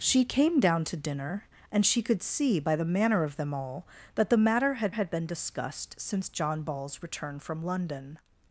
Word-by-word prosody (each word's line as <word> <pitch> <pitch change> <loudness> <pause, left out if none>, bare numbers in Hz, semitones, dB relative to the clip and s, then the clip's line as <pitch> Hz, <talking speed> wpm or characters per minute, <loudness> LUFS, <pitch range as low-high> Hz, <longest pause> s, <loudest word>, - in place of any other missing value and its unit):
She 260 -1 +6
came 295 +5 +4
down 165 -7 +4
to 175 - -4
dinner, 150 +6 -5 0.3
and 205 -1 +3
she 235 +4 +6
could 230 -4 0
see 260 - +1
by 155 +1 +1
the 165 - -1
manner 195 +2 +3
of 145 -2 -4
them 145 -2 -4
all 135 +3 -7 0.3
that 220 0 +2
the - - +8
matter 235 +5 +4
had 220 -6 -2
had 200 -3 -3
been 165 -1 -2
discussed 170 -1 -6
since 195 -4 -3
John 155 -1 -2
Ball's 140 0 -7
return 145 -3 -7
from 160 +2 -7
London. 160 -5 -5
170 Hz, 200 wpm, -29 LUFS, 150-220 Hz, 0.3 s, the